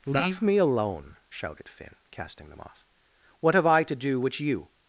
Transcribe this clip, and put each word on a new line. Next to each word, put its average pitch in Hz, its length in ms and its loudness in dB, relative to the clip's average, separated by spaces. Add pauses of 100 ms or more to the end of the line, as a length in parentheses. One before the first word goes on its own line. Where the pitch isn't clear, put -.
"Leave 170 360 -2
me 202 160 2
alone," 107 600 0 (120)
shouted - 400 -12
Finn, - 260 -20 (140)
casting 80 400 -14
them 73 120 -20
off. - 260 -20 (560)
"What 160 120 4
have 180 120 4
I 160 180 6
to 151 120 -4
do 131 240 -2
which 135 200 -2
you? 143 300 -2 (180)